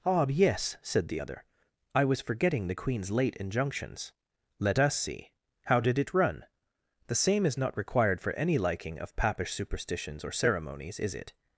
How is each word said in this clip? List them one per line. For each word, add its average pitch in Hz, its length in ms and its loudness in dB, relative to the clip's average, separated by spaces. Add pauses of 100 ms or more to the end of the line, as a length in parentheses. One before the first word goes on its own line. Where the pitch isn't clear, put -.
"Ah 180 240 4
yes," 139 540 2
said - 280 0
the 78 120 -4
other, 67 240 -8 (500)
"I 139 120 4
was 135 160 2
forgetting 147 480 0
the 92 60 -2
Queen's 104 360 -4
late 120 280 2
injunctions. 104 760 -4 (460)
Let 101 220 4
us 139 180 4
see; - 340 -8 (340)
how 123 140 4
did 123 200 2
it - 140 -4
run? 156 320 0 (600)
'The 120 100 -2
same 202 300 2
is 139 100 0
not 131 220 -2
required 104 420 2
for - 120 -2
any 160 260 0
liking 85 400 -2
of - 180 -8
Papish 104 360 0
Superstitions 82 720 -6
or 69 80 -6
Ceremonies 78 680 -2
(is 101 160 -4
it?) 52 200 -12 (240)